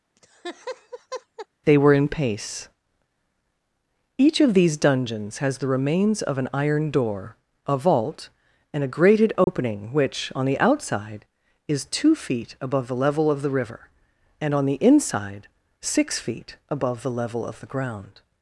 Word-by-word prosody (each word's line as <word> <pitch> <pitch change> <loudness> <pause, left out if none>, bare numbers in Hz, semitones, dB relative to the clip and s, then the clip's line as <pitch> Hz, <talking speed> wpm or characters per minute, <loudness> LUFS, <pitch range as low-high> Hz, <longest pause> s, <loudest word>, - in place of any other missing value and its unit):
They 150 -3 +7
were 145 0 +7
in 140 +1 +2
pace. 120 -10 -5 1.5
Each 305 +4 +5
of 290 -7 +5
these 175 -5 +4
dungeons 120 -8 -1
has 135 -2 -2
the 135 - -5
remains 160 +11 +1
of 140 - -4
an 130 -2 -3
iron 150 +2 -1
door, 115 -5 -3 0.3
a 140 0 +1
vault, 140 -5 0 0.4
and 145 -2 -3
a 135 - -2
grated 210 - +5
opening 125 - -1
which, 145 -4 -1
on 130 -1 -3
the 135 0 0
outside, 110 - -1 0.4
is 140 -3 -2
two 310 +2 +3
feet 120 - -7
above 135 -2 -3
the 130 - -5
level 145 +3 +1
of 140 -1 -2
the 145 - -2
river, 125 -4 -5 0.5
and 150 -1 -2
on 140 -1 +1
the 140 0 -1
inside, 115 - +3 0.3
six 300 -1 0
feet - - -10
above 130 -5 -4
the 135 - -4
level 120 -1 -5
of 115 - -12
the - - -18
ground. 115 -7 -8
140 Hz, 150 wpm, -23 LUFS, 120-155 Hz, 1.5 s, They